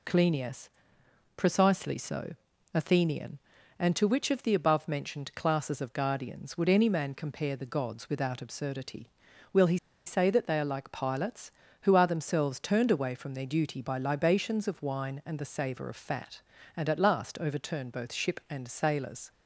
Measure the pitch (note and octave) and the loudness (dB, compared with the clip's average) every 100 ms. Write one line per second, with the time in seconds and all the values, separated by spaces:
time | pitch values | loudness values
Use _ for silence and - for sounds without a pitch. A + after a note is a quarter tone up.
0 | - F3 F3 D3+ B2 A#2+ - _ _ _ | 2 4 4 2 -4 -10 -16 _ _ _
1 | _ _ _ - F3+ - F#3+ F#3+ - C3 | _ _ _ 0 0 6 4 4 -2 -6
2 | - - - - _ _ _ E3+ - F3+ | -4 -6 -6 -12 _ _ _ -4 4 4
3 | E3+ C#3 A#2+ C#3 _ _ _ _ F3 E3+ | 4 0 -8 -14 _ _ _ _ 0 2
4 | G3+ C4 - C4+ - G3 D#3 D#3 - C#3+ | 2 2 0 -2 2 2 4 2 0 -4
5 | C3+ D3 C#3 - E3 D#3 - C#3+ C3 - | -4 -10 -10 -2 0 2 -2 -6 -4 -2
6 | C#3 C3+ B2+ - - - E3+ G3 A3+ F3 | -2 -2 -6 -10 -10 -2 4 6 6 2
7 | C#3 C3+ D3+ - D3 C3+ C3 D3+ A#2+ A2+ | -2 -4 -8 -4 -4 -4 -4 -4 -4 -6
8 | - C3+ C3+ B2 A#2+ - C#3+ C3+ - - | -6 -4 -2 -4 -10 -8 -6 -6 -10 -14
9 | A2+ _ _ - - G3 F3+ F3 _ _ | -16 _ _ -20 0 4 6 4 _ _
10 | - - F#3 A3+ - D#3 D3 C3+ - - | -4 0 4 2 2 -2 0 -4 -8 -6
11 | C3 C3 G3+ - - _ _ _ - F#3 | -4 -2 -4 -8 -20 _ _ _ 6 6
12 | F3+ E3 - E3 C#3+ B2+ - G#3 B3 D#3+ | 6 2 0 0 0 -2 0 2 4 2
13 | C3 B2+ C#3+ C3 C3+ D#3 D3+ C#3 B2 C3 | 0 -4 -8 -8 -2 0 0 -4 -6 -4
14 | C3+ C#3+ E3 G3 - A3 G#3 E3+ C#3+ C3+ | -2 2 4 2 0 -2 -2 -4 -4 -4
15 | C3+ C#3 - D3+ D3 - C3+ B2+ C3 - | -4 -6 -8 -8 -6 -4 -4 -4 -8 -10
16 | - C3+ - - _ - - - D3+ D#3 | -8 -8 -8 -18 _ -20 -14 -4 -2 4
17 | G3 C#3 G#2+ - D#3 C#3 - D3+ B2+ B2 | 4 2 -4 -6 -4 -4 -6 -6 -6 -8
18 | A#2+ - - - _ C#3 B2 - D#3 D3 | -8 -4 -4 -4 _ -10 -10 -2 0 0
19 | B2+ A#2+ - _ | -6 -12 -16 _